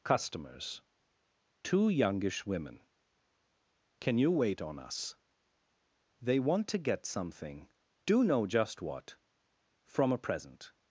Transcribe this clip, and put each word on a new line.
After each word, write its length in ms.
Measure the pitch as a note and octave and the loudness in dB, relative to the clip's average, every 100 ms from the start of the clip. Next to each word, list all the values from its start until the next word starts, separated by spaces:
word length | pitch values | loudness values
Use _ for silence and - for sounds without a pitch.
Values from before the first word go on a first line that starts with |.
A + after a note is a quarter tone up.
Customers: 760 | - C3 - E2+ C#2 B1+ - - _ _ _ _ _ _ _ _ | 2 2 2 -8 -10 -12 -12 -12 _ _ _ _ _ _ _ _
Two 240 | - F#3 G#3+ | 0 4 4
youngish 560 | D#3+ G#2+ G2 G2 - | 4 4 2 -2 -2
women. 380 | G#2 F#2 C#2+ A1+ _ _ _ _ _ _ _ _ _ _ _ _ | -4 -4 -4 -12 _ _ _ _ _ _ _ _ _ _ _ _
"Can 180 | - A#2 | 0 2
you 140 | C#3+ | 2
wait 280 | F3 A2+ F#2 | 2 0 -2
on 200 | D#2 C#2+ | -6 -10
us?" 360 | B1+ - - - _ _ _ _ _ _ _ _ _ _ | -12 -10 -10 -14 _ _ _ _ _ _ _ _ _ _
They 200 | A#2+ C3+ | 0 2
want 280 | C3 F#3 G#3+ | 2 0 0
to 100 | G3 | -2
get 260 | C3+ G2 | -2 -4
something, 640 | - G#2 F2 - D#2 C#2+ - _ _ _ - | -4 -6 -6 -8 -12 -12 -18 _ _ _ 2
do 160 | A3 | 4
know 240 | A3+ C3 G2+ | 4 2 2
just 340 | A2+ G#2+ - | 2 0 -4
what, 340 | E2 C2+ - - _ _ _ _ _ _ | -8 -8 -12 -20 _ _ _ _ _ _
from 280 | _ - C3 | _ 2 2
a 60 | B2 | 2
present. 540 | - E2 C#2+ B1+ - _ _ | -2 -6 -6 -18 -20 _ _